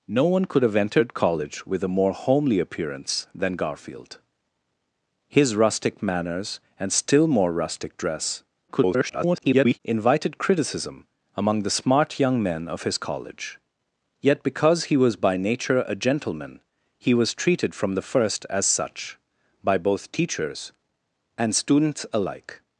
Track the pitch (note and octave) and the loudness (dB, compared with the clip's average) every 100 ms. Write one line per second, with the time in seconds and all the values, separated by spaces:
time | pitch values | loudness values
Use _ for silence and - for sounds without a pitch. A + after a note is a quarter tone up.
0 | - A2 E3 F#3 - C#3+ B2 G#2 G2+ - | -2 2 2 2 2 2 2 2 2 2
1 | A#2 - F#2+ E2 D2+ - - F#2 F#2 F#2 | 0 0 0 0 -4 -10 -4 -2 0 2
2 | F#2+ F2+ - C#3 D3 F#2+ D#2+ - D#2 C2+ | 0 0 0 2 2 0 -2 -6 -8 -8
3 | - - - - F#2+ F2 E2 C#2+ - B1 | -8 -8 -8 -6 -4 -2 -6 -6 -12 -16
4 | B1 - _ _ _ _ _ _ _ _ | -18 -20 _ _ _ _ _ _ _ _
5 | _ _ _ C#3+ C#3 G#2 A2 - A#2+ - | _ _ _ 2 4 4 2 2 -6 -4
6 | G2+ F2+ F2 F2 G#2+ - _ _ F#2+ - | -4 -2 -4 -6 -8 -12 _ _ -4 -4
7 | - C#3+ D#3+ A#2+ F2+ E2+ D#2 - - - | 2 4 4 2 2 0 -4 -6 -10 -6
8 | F2 D#2 - - _ _ _ - F#2 - | -6 -4 -8 -8 _ _ _ 0 2 2
9 | - - F3 F3 - C3 B2 - - A2+ | -2 -2 -2 0 2 4 4 0 -2 0
10 | A2 D3+ E3+ - - F3+ C3+ F2 D2 C2+ | 4 2 0 -2 0 0 0 -4 -8 -12
11 | - _ _ - G#2 G#2+ G2 - C3 C3+ | -20 _ _ -2 0 0 -2 -2 2 2
12 | D3+ - C3 B2+ F#2+ E2 E2 E2+ G#2+ - | 2 0 0 2 0 -2 -6 -6 -4 -4
13 | - C#2 B1 - - - _ _ _ _ | -6 -8 -8 -12 -14 -14 _ _ _ _
14 | _ _ C3+ C#3+ C3+ - D#3 E3+ - C#3+ | _ _ 2 2 -2 2 2 2 2 4
15 | B2+ G2 G2+ F#2 G2 A#2+ - B2+ - G2+ | 4 4 0 2 -2 -2 0 0 0 -2
16 | A#2+ D3 - D#2+ C#2 C2 _ _ _ _ | 0 0 -4 -8 -10 -16 _ _ _ _
17 | C3 A#2+ A2+ - - F3+ G2 - G2 F#2+ | 2 4 2 0 0 0 -2 -2 -2 -2
18 | - C3+ A2 - - G2 G2 - D#2 - | 0 0 0 -2 -4 -2 0 -2 -4 -10
19 | - - _ _ _ _ G2+ F#2+ F2+ G2 | -14 -16 _ _ _ _ -2 0 2 -2
20 | - - E3 - D2 C2+ - _ _ _ | -4 -4 -4 -2 -6 -8 -16 _ _ _
21 | _ _ _ - A2+ - - C#3+ D3+ C#3 | _ _ _ -4 -2 -2 2 2 2 -4
22 | - A2 F2+ C2 - - _ | -6 -4 -4 -6 -16 -20 _